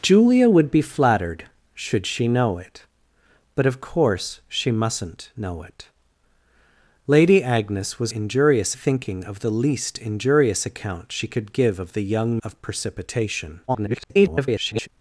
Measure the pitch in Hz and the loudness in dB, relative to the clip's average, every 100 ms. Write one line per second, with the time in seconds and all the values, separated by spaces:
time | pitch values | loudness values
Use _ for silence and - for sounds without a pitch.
0 | - 196 240 254 240 175 156 156 147 - | 6 6 6 6 6 6 6 2 0 2
1 | 127 104 85 80 - _ _ - - 110 | 2 2 -2 -8 -16 _ _ -14 -4 -4
2 | 90 - 120 123 120 87 90 - _ _ | -4 -2 0 2 0 -2 -10 -20 _ _
3 | _ _ _ _ _ - 135 131 - 170 | _ _ _ _ _ 0 0 -2 -8 0
4 | 135 90 - - _ - 131 110 113 - | 0 0 -6 -14 _ -6 -2 -2 -2 -4
5 | 85 - - - 95 85 76 - - _ | -10 -12 -20 -10 -8 -8 -14 -20 -20 _
6 | _ _ _ _ _ _ _ _ _ _ | _ _ _ _ _ _ _ _ _ _
7 | - 147 170 196 127 117 104 101 101 - | 2 4 6 4 4 0 0 -6 -6 -6
8 | 113 110 104 120 151 127 92 - - 135 | -6 -6 -4 2 4 2 0 -4 -2 -2
9 | - 92 92 98 117 110 139 131 - - | -4 -10 -10 -6 -4 0 -2 -2 -6 -10
10 | 110 107 123 147 127 92 - - 104 87 | -8 -4 2 4 4 0 -6 -8 -8 -8
11 | - - 110 123 104 - 123 95 90 107 | -10 -10 -6 -6 -6 0 0 0 -6 -6
12 | 101 110 113 113 110 - - - - - | -4 -2 -2 -4 -6 -12 -12 -8 -8 -10
13 | 90 123 107 - 80 80 - 127 104 127 | -8 -6 -4 -6 -10 -14 -6 -4 -4 -6
14 | - 202 196 147 131 107 - 107 - _ | 0 2 4 2 -2 -2 -2 -6 -8 _